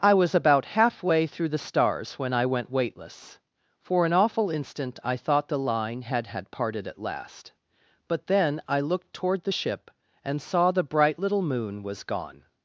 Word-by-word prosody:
I 205 0 +8
was 180 -2 +4
about 150 -6 +4
halfway 180 -8 +4
through 165 +2 -3
the 155 0 -2
stars - - 0
when 130 -2 -4
I 120 0 +3
went 125 -1 -2
weightless. 130 -4 -5 0.4
For 180 -1 +1
an 165 0 +2
awful 210 +2 +3
instant 145 -4 -5
I 125 +1 -1
thought 145 +4 0
the 145 - 0
line 115 -2 -2
had 120 -1 -3
had 95 -3 -8
parted 110 -5 -4
at - - -13
last, - - -9 0.6
but 165 -1 -3
then 165 -6 +2
I 140 0 +1
looked 175 +5 -3
toward 185 -1 -2
the 195 - -1
ship 195 - -3 0.3
and 140 +2 -3
saw 175 +4 +3
the 180 -1 +2
bright 150 +2 +3
little 200 +1 0
moon 115 - -3
was 100 -1 -8
gone. - - -7
150 Hz, 185 wpm, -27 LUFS, 125-180 Hz, 0.6 s, I